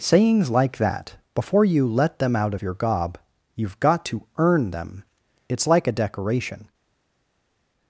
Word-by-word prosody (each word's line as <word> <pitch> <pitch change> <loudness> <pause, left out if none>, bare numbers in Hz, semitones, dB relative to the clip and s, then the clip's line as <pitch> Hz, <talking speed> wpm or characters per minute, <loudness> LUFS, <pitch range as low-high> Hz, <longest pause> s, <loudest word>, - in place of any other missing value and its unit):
Sayings 205 - +4
like 125 +2 +1
that, - - -3 0.2
before 205 +3 +3
you 160 -10 +3
let 135 +7 0
them 125 -2 0
out 105 -2 -1
of 100 - -6
your 90 -2 -5
gob, 90 -5 -3 0.4
you've 110 -2 -7
got 165 +4 +3
to 110 -1 -7
earn 160 - +3
them; 90 +3 -10 0.5
it's 125 +3 -1
like 165 -3 +4
a - - +1
decoration. 110 0 -4
120 Hz, 150 wpm, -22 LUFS, 105-160 Hz, 0.5 s, Sayings